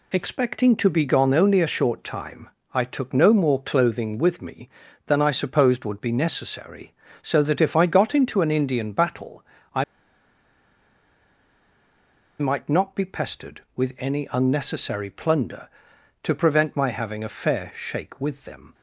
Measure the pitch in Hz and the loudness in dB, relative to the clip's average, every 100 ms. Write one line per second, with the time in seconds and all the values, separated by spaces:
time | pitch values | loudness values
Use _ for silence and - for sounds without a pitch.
0 | _ 185 - - 240 - 254 233 196 160 | _ -4 -4 -4 -4 2 2 4 2 2
1 | 139 139 135 139 202 196 165 - 131 113 | 2 2 4 4 4 4 0 0 -2 -2
2 | - 104 76 - - _ _ 127 123 - | -8 -10 -10 -16 -20 _ _ -4 -4 -6
3 | 127 131 180 226 160 135 - 139 123 113 | -2 4 6 6 2 0 0 2 2 2
4 | 110 107 170 165 87 - - - - _ | -4 0 -2 -2 -14 -14 -20 -20 -20 _
5 | - 147 147 135 131 - 131 123 110 104 | -2 2 2 0 0 4 4 2 -4 -4
6 | 120 120 165 - 110 - - 82 - _ | -2 0 -2 -4 -10 -12 -12 -16 -18 _
7 | - - - 156 147 147 160 160 175 185 | -20 -20 0 0 2 2 2 4 4 4
8 | 220 294 254 202 156 151 139 123 107 101 | 4 2 2 2 2 0 0 0 -2 -2
9 | 170 - - - _ _ _ 131 143 _ | -2 -2 -16 -16 _ _ _ -4 -4 _
10 | _ _ _ _ _ _ _ _ _ _ | _ _ _ _ _ _ _ _ _ _
11 | _ _ _ _ _ _ _ _ _ _ | _ _ _ _ _ _ _ _ _ _
12 | _ _ _ - 143 135 - 156 190 - | _ _ _ -4 -2 -2 0 0 0 -4
13 | 190 - 147 - 73 73 _ - 127 131 | -6 -6 -8 -8 -14 -16 _ -4 -4 -2
14 | 131 143 143 127 127 143 - 156 - 104 | -4 -4 -4 0 0 0 -4 -6 -6 -6
15 | 101 - 165 160 92 - - _ _ _ | -8 -6 -2 0 -2 -8 -18 _ _ _
16 | _ _ - 147 165 147 156 143 135 110 | _ _ -4 0 2 2 0 -2 -2 -2
17 | 110 107 107 - 160 117 90 - - 107 | -6 -6 -8 -4 -2 -2 -4 -12 -8 -8
18 | 80 - 143 135 - 69 76 _ | -10 -6 -6 -6 -16 -20 -20 _